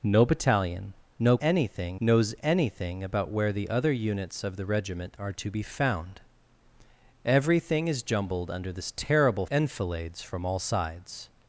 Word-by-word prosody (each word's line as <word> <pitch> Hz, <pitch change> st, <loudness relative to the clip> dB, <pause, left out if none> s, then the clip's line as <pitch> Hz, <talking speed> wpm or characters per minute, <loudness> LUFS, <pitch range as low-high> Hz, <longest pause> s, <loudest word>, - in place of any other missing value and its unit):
No 105 Hz, +3 st, +7 dB
battalion, 100 Hz, -, +1 dB, 0.3 s
no 120 Hz, +1 st, +6 dB
anything, 105 Hz, -, 0 dB
knows 115 Hz, -1 st, +4 dB
anything 105 Hz, -, 0 dB
about 100 Hz, +1 st, -2 dB
where 105 Hz, -1 st, +1 dB
the 100 Hz, +1 st, -4 dB
other 125 Hz, +7 st, +2 dB
units 105 Hz, -7 st, -3 dB
of 100 Hz, -2 st, -5 dB
the 100 Hz, -, -6 dB
regiment 95 Hz, -3 st, -3 dB
are 100 Hz, 0 st, -6 dB
to 105 Hz, +3 st, -6 dB
be 105 Hz, +1 st, -4 dB
found. 95 Hz, -, -2 dB, 1.0 s
Everything 160 Hz, +5 st, +3 dB
is 150 Hz, -7 st, 0 dB
jumbled 95 Hz, -6 st, -2 dB
under 90 Hz, +1 st, -6 dB
this 90 Hz, 0 st, -7 dB
terrible 130 Hz, -11 st, +3 dB
enfilades 90 Hz, -, -2 dB
from 90 Hz, -1 st, -8 dB
all 95 Hz, +1 st, -2 dB
sides. 85 Hz, -1 st, -4 dB
100 Hz, 145 wpm, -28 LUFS, 95-125 Hz, 1.0 s, No